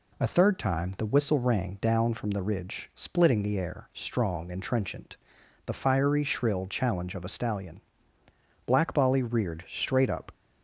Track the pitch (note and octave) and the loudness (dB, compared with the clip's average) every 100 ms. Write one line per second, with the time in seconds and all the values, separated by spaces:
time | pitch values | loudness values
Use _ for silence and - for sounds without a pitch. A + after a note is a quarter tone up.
0 | _ _ B2+ - G3+ F#3+ G#2 E2 F2+ F#2+ | _ _ 0 4 4 4 0 0 -2 -4
1 | G#2 C#3+ D3 D3 B2 G#2+ F2+ G2 A2+ A2+ | 2 2 2 0 2 2 0 -2 2 4
2 | A#2 A2 G#2 G2+ F#2+ F#2+ F2+ - - - | 2 0 -2 -2 -2 -2 -4 -12 -14 -10
3 | - - E3+ A2 G#2 G#2 F2 - - - | -4 2 4 4 2 0 -2 -6 -14 -10
4 | - C3 G#2+ E2+ F2 F2+ - A#2 F#2+ - | -4 0 0 -2 -4 -8 -2 -2 -2 -8
5 | - - _ - - _ - - C3+ C3+ | -14 -20 _ -20 -20 _ -8 -2 0 2
6 | C#3+ D3 C#3+ - A#2 F#2+ F#2+ - - F#2 | 2 0 0 0 0 0 -4 -2 0 0
7 | F2+ F2+ F2 - A#2+ G#2 F#2 E2+ _ _ | -4 -6 -6 -4 -2 -4 -8 -14 _ _
8 | _ _ _ _ _ _ - C3 E3 - | _ _ _ _ _ _ 2 2 4 2
9 | C3 C3+ A#2+ A#2 F#2+ D#2+ - - - C3 | 4 2 2 2 0 -4 -8 -8 0 2
10 | C3 D#2+ - - _ _ | 2 0 -6 -20 _ _